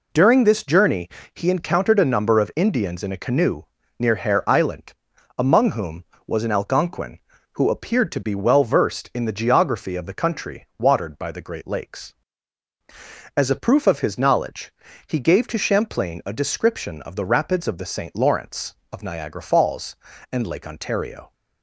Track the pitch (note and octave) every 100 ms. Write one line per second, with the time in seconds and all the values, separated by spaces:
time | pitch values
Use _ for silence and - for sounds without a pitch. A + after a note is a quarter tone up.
0 | _ - G3+ C4 G#3 G#3+ - E3 G3+ G2
1 | - - - - E3+ F#3 - F3 F#3+ G#3
2 | D3 A#2 G#2 A2 G#2 - G#3 D3 F#2 F2
3 | F#2+ F#2+ - C3 E3 D2+ - _ _ _
4 | A#2+ G#2+ A2+ G2+ - C#3 D3+ D2+ - _
5 | _ _ _ - C3 E3+ A#3+ A#2 F2 E2
6 | - _ - A2 A2+ G#2 G2 C3 F3 -
7 | B1+ - _ _ _ - B2+ G#2 - A#3+
8 | G#3+ - G#2+ G2+ G#2 C#3 A#2+ D3 A#2+ -
9 | - A#2+ A#2 G2+ A#2 C3+ F3 A2 - F2+
10 | F2 - E3 E3+ - C#2+ _ _ A#2+ C3+
11 | E2 D2+ E2+ E2 D#2+ - - G2 - -
12 | - _ _ _ _ _ _ _ _ -
13 | - - - - B2+ C3 - C#4+ G#3 D3+
14 | A#2 G2+ C3+ A2 C#2 - - _ - -
15 | _ D3+ B2+ F#3+ A#3+ G#3+ - G3+ A3 -
16 | F#2 E2 G2 A2+ C#3+ - A3+ A3+ - D#2
17 | C#2+ F#2 F#2+ B2 - F#3 B2 F2 - -
18 | E2+ G#2 C3+ F#2+ - - - _ _ G2
19 | G2+ E2+ D#2 F2+ - E3 G#2+ C2+ - -
20 | - - - B2+ G2+ D2+ D#2+ D#2 - A2
21 | C2 A1+ - _ _ _